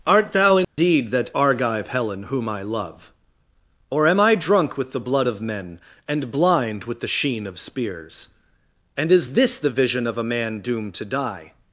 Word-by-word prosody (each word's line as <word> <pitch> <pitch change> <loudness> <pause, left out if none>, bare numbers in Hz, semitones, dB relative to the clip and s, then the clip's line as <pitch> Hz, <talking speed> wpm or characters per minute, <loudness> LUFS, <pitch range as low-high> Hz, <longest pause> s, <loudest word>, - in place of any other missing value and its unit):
"Art 215 0 +5
thou 195 -1 +5
indeed 165 - +1
that 125 -1 -1
Argive 125 -6 +1
Helen 110 -7 -4
whom 125 -1 -4
I 105 -2 -6
love, 105 -5 -8 0.8
or 155 +3 +3
am 180 +5 +4
I 215 +2 +6
drunk 185 -4 +2
with 130 -1 -6
the 130 - -3
blood 130 +1 -1
of 110 -4 -3
men 100 -6 -8 0.3
and 145 -4 -3
blind 140 - +1
with 120 0 -8
the - - -5
sheen 120 -7 0
of 95 -2 -10
spears, 90 -12 -5 0.7
and 160 - -1
is 180 -2 +5
this 250 +2 +6
the 145 - -1
vision 125 -2 0
of 115 - -4
a 115 0 -4
man 115 -2 -3
doomed 110 -4 -5
to - - -4
die?" 105 - -6
125 Hz, 185 wpm, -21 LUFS, 110-150 Hz, 0.8 s, I